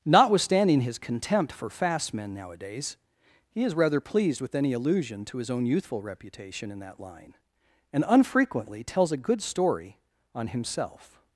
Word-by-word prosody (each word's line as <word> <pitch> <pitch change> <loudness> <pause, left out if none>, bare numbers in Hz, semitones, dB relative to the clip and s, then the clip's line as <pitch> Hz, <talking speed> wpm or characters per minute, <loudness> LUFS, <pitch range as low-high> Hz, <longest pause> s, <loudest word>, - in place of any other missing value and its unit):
Notwithstanding 190 - +6
his 120 -2 -4
contempt 145 - -1
for - - -9
fast 170 -5 -2
men 105 -3 -7
nowadays, 100 +8 -9 0.5
he 230 +2 -3
is 245 -10 -1
rather 155 -3 +3
pleased 170 - 0
with 130 +2 -7
any 140 -2 +1
allusion 120 - -1
to 105 +5 -10
his 120 -1 -6
own 125 -1 -1
youthful 135 - -1
reputation 100 +1 -11
in 100 - -13
that 95 -1 -16
line, 90 -5 -18 0.6
and 145 +1 +2
unfrequently 220 - +3
tells 170 +9 +1
a 150 - -1
good 220 - -1
story 105 - -2 0.3
on 115 - -6
himself. 120 -1 -7
130 Hz, 160 wpm, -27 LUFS, -, 0.6 s, Notwithstanding